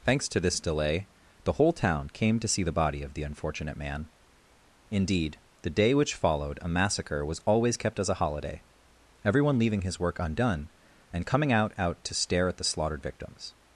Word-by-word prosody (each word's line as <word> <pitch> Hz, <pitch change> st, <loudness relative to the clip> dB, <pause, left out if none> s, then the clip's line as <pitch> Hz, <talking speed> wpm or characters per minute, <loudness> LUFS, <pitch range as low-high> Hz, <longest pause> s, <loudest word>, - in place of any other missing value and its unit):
Thanks 130 Hz, +3 st, +3 dB
to -, -, +1 dB
this 90 Hz, -2 st, +2 dB
delay, 75 Hz, +3 st, -1 dB, 0.4 s
the -, -, +1 dB
whole 155 Hz, +4 st, +5 dB
town 75 Hz, -, 0 dB
came 110 Hz, +6 st, +2 dB
to 115 Hz, -, -3 dB
see 100 Hz, -1 st, +3 dB
the 85 Hz, -, -1 dB
body 75 Hz, -4 st, 0 dB
of 70 Hz, -, -11 dB
the -, -, -7 dB
unfortunate 75 Hz, 0 st, -6 dB
man. 75 Hz, +1 st, -7 dB, 0.8 s
Indeed, 95 Hz, -7 st, 0 dB, 0.2 s
the -, -, -4 dB
day 110 Hz, +4 st, +4 dB
which 145 Hz, +1 st, +3 dB
followed 75 Hz, -1 st, 0 dB
a -, -, -7 dB
massacre 85 Hz, -4 st, 0 dB
was 80 Hz, +2 st, -5 dB
always 115 Hz, +2 st, +4 dB
kept 110 Hz, -2 st, -3 dB
as 100 Hz, -, 0 dB
a 95 Hz, -, +2 dB
holiday, 75 Hz, -5 st, -4 dB, 0.6 s
everyone 145 Hz, -2 st, +4 dB
leaving 110 Hz, -4 st, +2 dB
his 90 Hz, -4 st, -4 dB
work 85 Hz, -1 st, -1 dB
undone 85 Hz, -1 st, -1 dB, 0.4 s
and 85 Hz, 0 st, -4 dB
coming 135 Hz, -1 st, +3 dB
out 110 Hz, -1 st, +3 dB
out 85 Hz, -3 st, -2 dB
to -, -, -4 dB
stare 90 Hz, 0 st, +2 dB
at 90 Hz, -, -3 dB
the -, -, -11 dB
slaughtered 75 Hz, -2 st, -1 dB
victims. -, -, -11 dB
90 Hz, 190 wpm, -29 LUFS, 75-110 Hz, 0.8 s, whole